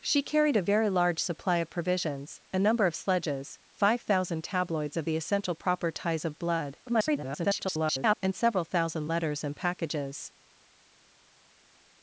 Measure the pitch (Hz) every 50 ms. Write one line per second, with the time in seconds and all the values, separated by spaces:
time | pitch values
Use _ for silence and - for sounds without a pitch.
0 | - - - 285 277 - - 302 302 302 262 208 175 196 202 214 220 208 185 180
1 | 175 175 170 - - - 165 - - 190 175 170 165 - - 175 165 180 180 180
2 | - 165 143 139 143 - - - _ _ - 185 196 208 233 226 214 175 151 -
3 | - - 185 180 - 160 139 135 143 - - - _ _ _ - 202 202 233 240
4 | - - 202 185 185 - 175 160 - - - 185 180 175 165 151 151 147 - 165
5 | 147 165 156 160 - - 202 196 - - 165 _ - 185 180 - - 165 160 -
6 | - 175 165 156 - 160 151 _ 175 170 170 165 151 143 143 _ _ - 240 330
7 | - - 302 269 143 131 - - 170 - 196 - - 190 - 156 160 156 - 131
8 | 139 220 208 _ - 190 185 - - 240 220 190 165 - - 175 165 165 - 160
9 | 151 151 165 170 165 151 147 - - 143 143 - - 180 175 - 165 147 - 151
10 | 139 135 139 - - - _ _ _ _ _ _ _ _ _ _ _ _ _ _
11 | _ _ _ _ _ _ _ _ _ _ _ _ _ _ _ _ _ _ _ _